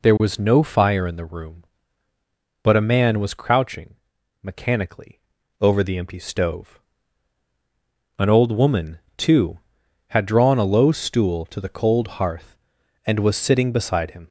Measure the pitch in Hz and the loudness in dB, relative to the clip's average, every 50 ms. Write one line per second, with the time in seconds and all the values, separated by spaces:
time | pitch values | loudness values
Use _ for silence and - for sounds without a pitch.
0 | - 113 107 104 107 101 - - 101 107 120 147 156 - - - 101 101 101 95 | 0 0 0 0 0 -2 -2 -2 0 2 2 2 2 2 0 2 2 2 2 -2
1 | 92 87 85 82 85 80 85 82 80 80 82 85 _ _ _ _ _ _ _ _ | -2 -4 -6 -10 -12 -12 -12 -12 -14 -14 -16 -20 _ _ _ _ _ _ _ _
2 | _ _ _ _ _ _ _ _ _ _ _ _ _ 110 107 107 107 110 123 127 | _ _ _ _ _ _ _ _ _ _ _ _ _ 2 2 2 2 2 2 2
3 | 123 117 110 104 101 98 - - - - 120 131 131 - - - 80 - - _ | 2 2 2 0 -2 -4 -8 -12 -2 0 0 0 0 -2 -10 -16 -18 -20 -20 _
4 | _ _ _ _ _ _ _ _ - 98 - - - 120 123 110 95 - - - | _ _ _ _ _ _ _ _ -14 -14 -12 -8 -4 -2 -2 -2 -2 -6 -10 -20
5 | - - - _ _ _ _ _ _ _ _ _ 104 101 101 101 98 92 92 90 | -20 -20 -20 _ _ _ _ _ _ _ _ _ 2 2 4 2 0 0 -2 -6
6 | 90 - - 90 - - - - 90 85 80 87 90 _ _ _ _ _ _ _ | -6 -8 -12 -14 -14 -8 -4 -2 -2 -2 -2 -6 -14 _ _ _ _ _ _ _
7 | _ _ _ _ _ _ _ _ _ _ _ _ _ _ _ _ _ _ _ _ | _ _ _ _ _ _ _ _ _ _ _ _ _ _ _ _ _ _ _ _
8 | _ _ _ - 98 101 107 113 123 117 110 104 131 147 139 92 80 78 80 - | _ _ _ -2 2 4 6 4 4 4 2 0 2 2 2 -2 -4 -8 -12 -18
9 | _ _ _ - - - 160 143 92 78 - - _ _ _ _ _ _ _ _ | _ _ _ -6 0 2 4 4 2 0 -4 -14 _ _ _ _ _ _ _ _
10 | _ _ - 113 101 98 107 117 123 135 139 123 101 95 101 113 135 151 156 - | _ _ -2 -2 -2 2 2 4 4 4 4 2 2 2 4 4 4 4 2 -2
11 | - - - 123 107 92 85 82 82 _ - 107 95 92 _ - - 110 113 120 | -6 -2 0 0 0 0 -2 -4 -8 _ -10 -10 -10 -10 _ -2 0 2 2 0
12 | 117 107 - - 98 87 82 80 - - _ _ _ _ _ _ _ _ _ _ | -2 -4 -6 -4 -4 -4 -4 -8 -16 -20 _ _ _ _ _ _ _ _ _ _
13 | _ - 110 107 101 107 104 - - - 135 123 127 127 117 117 - - - 85 | _ -2 -2 2 2 0 0 0 0 0 2 2 2 0 -2 -2 -2 -2 -4 -4
14 | 82 80 - 90 82 80 | -4 -6 -12 -18 -20 _